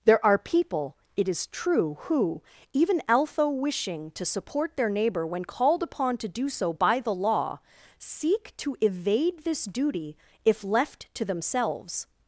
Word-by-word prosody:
"There 220 0 +8
are 200 -1 +7
people, 170 - 0 0.2
it 200 -2 +1
is 180 - -1
true, 165 - 0
who, 215 - +1 0.3
even 330 +4 +3
altho 295 +5 +4
wishing 260 - -2
to 180 - -7
support 290 - -2
their 250 -5 +1
neighbor 205 -5 0
when 180 +2 -5
called 300 - +2
upon 260 -7 -1
to 220 - -5
do 245 +8 -3
so 175 -11 -2
by 220 +10 +3
the 225 -5 -1
law, 210 +4 0 0.4
seek 410 +7 -2
to 280 -3 -4
evade 220 - +1
this 320 -7 -1
duty 195 - -3 0.3
if 220 -1 +4
left 230 +8 -1
to 225 - -2
themselves. 195 +6 -2
225 Hz, 155 wpm, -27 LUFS, 185-290 Hz, 0.4 s, There